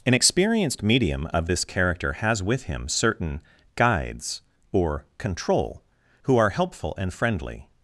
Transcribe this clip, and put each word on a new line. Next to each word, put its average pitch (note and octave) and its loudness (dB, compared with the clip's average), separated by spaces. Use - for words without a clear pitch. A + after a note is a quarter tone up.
An B2 4
experienced G3 2
medium F#2 2
of E2 0
this F2+ 0
character F2+ -2
has A2 -2
with A#2+ -2
him B1+ -6
certain D#2+ 0
"guides" C#2+ -2
or D#2+ 0
"control" F#2+ -4
who C3 4
are A2 6
helpful F3 -4
and F#2 -4
friendly. C#2 -4